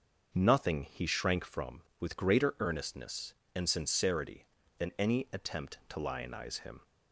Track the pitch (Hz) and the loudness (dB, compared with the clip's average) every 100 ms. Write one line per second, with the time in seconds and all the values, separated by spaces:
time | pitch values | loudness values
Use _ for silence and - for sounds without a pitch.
0 | _ _ _ 92 98 139 92 73 71 - | _ _ _ 4 6 6 4 -2 -4 -4
1 | 87 - 95 90 - - 65 64 - _ | -2 0 2 0 0 -6 -6 -10 -20 _
2 | 85 - 92 117 143 - 104 76 - 67 | -6 0 4 6 4 0 -2 -2 -6 -10
3 | 57 - - - _ 90 87 87 73 - | -10 -10 -10 -16 _ -4 -2 0 0 2
4 | 95 85 71 - - _ _ _ 85 - | 2 2 -4 -10 -20 _ _ _ -6 0
5 | 104 123 - 113 - 82 71 - - - | 2 2 0 -8 -6 -6 -8 -12 -10 -4
6 | 73 64 62 - 113 - - - _ _ | -4 -4 -8 -10 -8 -8 -10 -14 _ _
7 | _ | _